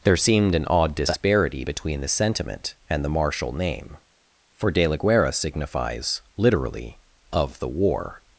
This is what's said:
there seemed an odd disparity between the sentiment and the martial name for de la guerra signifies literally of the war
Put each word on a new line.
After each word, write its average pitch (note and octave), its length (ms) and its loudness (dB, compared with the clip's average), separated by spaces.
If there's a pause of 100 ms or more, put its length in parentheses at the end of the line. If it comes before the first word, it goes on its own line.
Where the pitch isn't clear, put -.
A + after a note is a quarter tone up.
there A#2 140 6
seemed G#2 380 4
an D#2+ 100 2
odd D#2+ 300 2
disparity D2+ 680 0
between D2 400 -6
the C#2 80 -6
sentiment - 680 -4 (140)
and D2 160 -2
the C#2+ 40 -2
martial D2+ 440 -2
name D2 440 -6 (560)
for G#2+ 180 0
de E2+ 160 4
la D#2 80 2
guerra F#2+ 400 2
signifies C2+ 880 -6 (160)
literally A2 640 0 (320)
of D2 300 -2
the C2 80 -4
war B1+ 520 -2 (180)